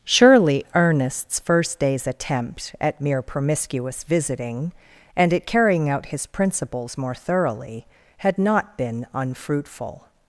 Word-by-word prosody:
Surely 230 - +7
Ernest's 155 -7 +2
first 170 0 +1
day's 135 -1 -1
attempt 125 -2 -5
at 150 -2 -2
mere 140 -2 0
promiscuous 140 -2 -3
visiting, 140 -2 -3 0.4
and 175 -1 +4
at 175 - 0
carrying 200 -10 +3
out 140 0 -3
his 150 -2 -5
principles 130 -12 -3
more 130 -2 -5
thoroughly, 125 - -3 0.3
had 195 -1 0
not 205 +1 +1
been 120 -2 -5
unfruitful. 135 +3 -6
145 Hz, 125 wpm, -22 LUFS, 130-175 Hz, 0.4 s, Surely